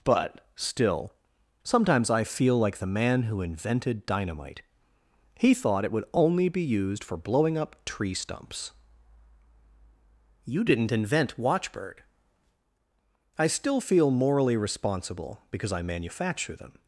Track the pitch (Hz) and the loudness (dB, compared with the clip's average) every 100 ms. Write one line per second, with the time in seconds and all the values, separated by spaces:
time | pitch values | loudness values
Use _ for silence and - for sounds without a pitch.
0 | - 101 82 - _ - - - 113 78 | 4 2 0 -10 _ -10 -8 0 2 2
1 | 107 _ _ _ _ _ - 240 190 135 | -6 _ _ _ _ _ 0 2 4 4
2 | 113 113 107 - 127 123 107 - 95 101 | 4 2 0 2 4 4 2 0 -4 0
3 | 120 127 113 104 87 80 - 123 123 110 | 2 0 0 -4 -4 -6 -4 -2 -2 -6
4 | - 101 92 78 69 - _ _ _ _ | -2 -2 -2 -8 -12 -16 _ _ _ _
5 | _ _ _ - 240 262 113 98 107 107 | _ _ _ 0 2 4 2 0 0 -2
6 | - 180 160 175 180 180 160 107 98 101 | -2 2 4 4 0 0 0 0 0 -4
7 | - 90 98 127 160 160 156 - - - | -6 -8 0 2 2 0 -6 -8 -12 -6
8 | 98 92 - - - - - - _ - | -4 -4 -8 -12 -12 -12 -14 -16 _ -20
9 | _ - - - _ _ _ _ - _ | _ -20 -20 -20 _ _ _ _ -20 _
10 | _ _ _ _ - 147 233 123 113 117 | _ _ _ _ -6 -2 2 2 2 0
11 | 104 151 143 - 120 185 - - 95 - | 2 0 0 -2 -2 -2 -4 -10 -14 -16
12 | _ _ _ _ _ _ _ _ _ _ | _ _ _ _ _ _ _ _ _ _
13 | _ _ _ - 156 - 277 269 - 185 | _ _ _ -2 0 0 0 -2 4 4
14 | 147 127 131 143 127 117 104 - 104 95 | 6 4 4 4 4 2 0 -2 -2 -2
15 | - 87 76 - _ - 107 90 87 85 | -6 -10 -10 -12 _ -6 -4 -4 -4 -4
16 | 85 - 180 - - 80 - _ | -6 -6 -6 -4 -8 -10 -16 _